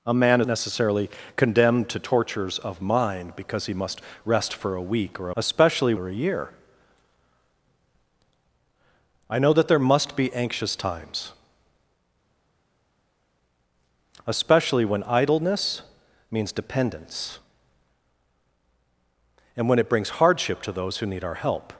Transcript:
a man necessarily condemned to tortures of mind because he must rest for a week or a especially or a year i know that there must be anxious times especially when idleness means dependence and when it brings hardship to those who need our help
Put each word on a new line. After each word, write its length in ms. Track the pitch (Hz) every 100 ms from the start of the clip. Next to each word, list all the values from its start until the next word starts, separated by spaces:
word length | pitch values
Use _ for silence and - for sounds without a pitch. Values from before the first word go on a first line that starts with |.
| 120
a 60 |
man 280 | 123 123 123 117
necessarily 640 | 113 104 - 110 104 101 - -
condemned 540 | - 123 107 117 120 113
to 100 | 110
tortures 600 | - 123 113 110 95 -
of 240 | 107 90
mind 520 | 95 120 113 92 87 85
because 320 | 95 107 -
he 60 |
must 280 | 95 95 - - - 110
rest 280 | 113 -
for 200 | - 104
a 80 | 92
week 360 | 90 113 95 -
or 120 | 90
a 60 | 90
especially 580 | - - 160 - 127 107
or 100 | 90
a 60 |
year 380 | 98 170 135 69 - _ _ _ _ _ _ _ _ _ _ _ _ _ _ _ _ _ _ _ _ _ _ _ _ _ _ _
i 100 | 117
know 140 | 143
that 160 | 156 156
there 100 | 156
must 380 | 131 143 - -
be 160 | 127
anxious 420 | 123 123 - 107
times 580 | - 95 85 71 - - - _ _ _ _ _ _ _ _ _ _ _ _ _ _ _ _ _ _ _ _ _ _ _ _ _ _ _ - -
especially 580 | 107 - 160 - 127
when 180 | 110 104
idleness 800 | 101 120 139 156 165 196 - - - _ _ _ _
means 220 | 113 101
dependence 880 | - - 135 127 82 80 - - - _ _ _ _ _ _ _ _ _ _ _ _ _ _ _ _ _ _ _ _ _ -
and 120 | 117
when 100 | 120
it 100 | -
brings 220 | 113 101
hardship 520 | - 165 170 - 92
to 100 | -
those 260 | 92 92 -
who 80 | 104
need 160 | 92
our 120 | 90
help 320 | 82 143 85 -